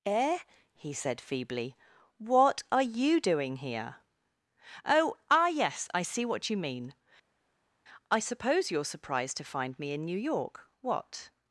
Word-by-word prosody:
"Eh?" 255 - +2 0.3
he 150 -2 -10
said 125 -2 -3
feebly. 125 -1 -5 0.4
"What 255 +4 +5
are 260 - +6
you 265 +7 +3
doing 140 - +1
here?" 120 -5 -7 0.9
"Oh, 310 +2 +4
ah, 315 +4 +8
yes! 345 -5 0
I 175 - +2
see 240 +7 -2
what 230 - -2
you 215 - -1
mean! 130 -6 -6 1.2
I 220 - +6
suppose 250 - +1
you're 145 - -1
surprised 130 -5 -3
to 150 - -6
find 130 -2 -5
me 145 -1 -5
in 145 - -4
New 175 +4 -4
York, 295 +9 -4
what?" - - -5
175 Hz, 145 wpm, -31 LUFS, -, 1.2 s, ah